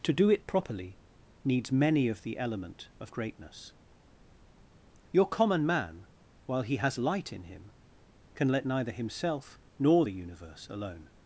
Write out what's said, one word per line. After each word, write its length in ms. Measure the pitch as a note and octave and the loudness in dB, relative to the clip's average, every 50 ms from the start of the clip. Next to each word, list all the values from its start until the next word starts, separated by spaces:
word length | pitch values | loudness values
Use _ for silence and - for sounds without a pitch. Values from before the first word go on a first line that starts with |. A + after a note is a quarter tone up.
| - | 0
To 100 | - C#3+ | 0 4
do 160 | D3 G3 G#3 | 4 6 6
it 180 | G#3+ - - | 6 2 0
properly 520 | - - F#3+ - - A2 F#2+ F#2 F#2 F#2+ - - - - - - - - - - | -2 -2 -2 -2 -2 -8 -8 -8 -10 -14 -18 -20 -20 -20 -20 -20 -20 -20 -4 0
needs 280 | C3+ B2+ B2 A2 - | 0 0 0 0 2
many 360 | C3 C3 D3 D#3 D#3+ D3 C3 | 2 4 4 4 4 4 4
of 160 | A#2 A2 - - | 2 0 -2 -6
the 140 | A2+ A2 | -10 -6
element 520 | - B2 A#2 A2+ G2 F2+ F2 F#2+ - - - - - | -4 -4 -4 -4 -6 -8 -10 -14 -16 -18 -20 -16 -18
of 140 | G#2+ - | -18 -10
greatness. 640 | - B2 A2+ A2 - - F2 D2+ - - - - - - - - - _ _ - - - - - - - - - - - - - - - - - - - _ - | -8 -6 -6 -6 -8 -12 -20 -18 -18 -18 -20 -20 -20 -20 -20 -20 -20 _ _ -20 -20 -20 -20 -20 -20 -20 -20 -20 -20 -20 -20 -20 -20 -20 -20 -20 -20 -20 _ 2
Your 160 | - F3 F#3+ | 4 4 4
common 380 | F#3+ - - A3+ G#3+ F#3+ D#3+ D3 | 4 4 2 2 4 4 2 2
man, 420 | D#3 F3 D#3 G2 E2 D#2+ F2 F#2+ - - - - - - - - | 2 2 0 -2 -4 -10 -16 -20 -20 -20 -20 -20 -20 -20 -16 -8
while 160 | - B2+ C3 | -4 -4 -4
he 160 | A#2+ G#2+ C#3 | -2 -2 -2
has 200 | A#2 C3+ C3+ - | 0 0 0 0
light 360 | A#2+ A#2 D3 F#3 G3+ - - A2 | 0 -2 0 -2 -2 -6 -8 -12
in 100 | G2 F2+ | -12 -14
him, 280 | E2+ F2+ E2+ F#2 - - - - - - - - - - - - - - | -14 -16 -18 -18 -20 -20 -20 -20 -20 -20 -20 -20 -20 -20 -20 -20 -20 -4
can 140 | - C#3+ C3 | 0 2 2
let 160 | C3 C3+ - | 2 2 0
neither 260 | C3 C3 C3 B2 A#2 | 0 -2 -2 -2 -4
himself 680 | - B2 A#2 G#2+ - - - E3+ D#3 C#3 - - - - - - - | -6 -6 -6 -6 -6 -4 -2 -2 -2 -4 -8 -14 -20 -20 -20 -20 -4
nor 280 | - C3+ D3 E3 F3 | 2 4 6 6 6
the 80 | D3+ G#2+ | 4 2
universe 560 | F#2+ F#2 F2 D#2+ E2+ E2 E2+ D#2+ D#2+ - - - | -2 -8 -10 -12 -14 -14 -16 -18 -16 -18 -14 -10
alone. 400 | G2+ G#2 G#2 G2 E2+ E2 D2+ - - - - | -8 -8 -8 -8 -10 -12 -16 -20 -20 -20 -20